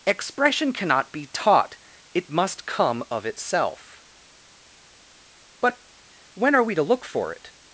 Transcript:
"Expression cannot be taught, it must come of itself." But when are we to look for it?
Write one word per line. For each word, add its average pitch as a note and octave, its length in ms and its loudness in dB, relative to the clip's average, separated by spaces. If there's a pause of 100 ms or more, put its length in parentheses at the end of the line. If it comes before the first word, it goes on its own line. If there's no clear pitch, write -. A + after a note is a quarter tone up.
"Expression C4+ 640 0
cannot D3 380 0
be D3+ 140 -10
taught, C#3+ 520 2 (360)
it F3+ 160 -4
must F3 360 -2
come A#2+ 460 -2
of G#2+ 140 -4
itself." - 800 -4 (1600)
But A#3+ 200 0 (540)
when C4+ 220 2
are B3 80 4
we A3 100 -2
to D#3+ 80 2
look E3+ 220 0
for F2 280 -4
it? - 220 -16 (200)